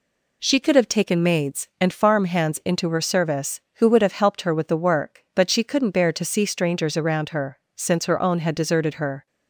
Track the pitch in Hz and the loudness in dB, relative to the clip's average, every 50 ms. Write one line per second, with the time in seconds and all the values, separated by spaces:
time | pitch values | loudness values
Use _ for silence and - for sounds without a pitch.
0 | _ _ _ _ _ _ _ _ - - 269 262 - - 302 262 220 _ - 214 | _ _ _ _ _ _ _ _ -2 0 0 2 2 4 4 4 4 _ 0 -2
1 | 196 - 180 170 170 175 170 156 143 139 - - - _ _ _ 185 185 - - | 0 0 0 0 2 2 2 0 0 -2 -6 -8 -12 _ _ _ -2 -2 0 2
2 | - 214 214 208 196 175 175 180 160 156 156 - _ 185 180 - - 170 165 160 | 2 2 2 2 0 0 0 0 0 -2 -4 -4 _ -4 -4 -2 -2 -2 -2 -2
3 | 160 - - 185 170 160 147 139 139 - - - _ _ _ - 233 226 233 233 | -2 -2 0 0 0 0 -2 -4 -4 -8 -10 -12 _ _ _ 2 2 4 6 4
4 | 202 185 - - 220 202 - - - 180 160 160 156 - 165 160 170 180 170 147 | 4 2 2 2 0 0 0 0 -4 -2 -2 -2 0 -2 -2 0 2 2 0 0
5 | - - _ _ _ _ _ 190 185 180 - 233 220 - - 285 269 208 175 185 | -2 -6 _ _ _ _ _ 0 0 2 2 -2 -2 0 -2 0 0 0 2 2
6 | 175 165 160 - 180 - - 214 208 - - - 190 170 175 175 170 151 - 170 | 2 2 0 -2 -6 -4 -2 -2 -2 -2 -2 -2 -2 -2 0 -2 -2 -2 -2 -2
7 | 151 165 160 156 151 - - 151 139 139 135 _ _ _ _ - - - 175 170 | -2 -2 -2 -2 -4 -4 -4 -4 -6 -6 -10 _ _ _ _ -8 -2 -2 0 0
8 | - - 165 - - 185 175 175 156 170 151 165 160 - 170 160 156 156 - - | 2 0 0 0 2 0 0 0 -2 -2 -2 -2 -2 0 0 0 0 -2 -4 -4
9 | 151 139 135 135 _ _ _ _ _ | -6 -6 -6 -10 _ _ _ _ _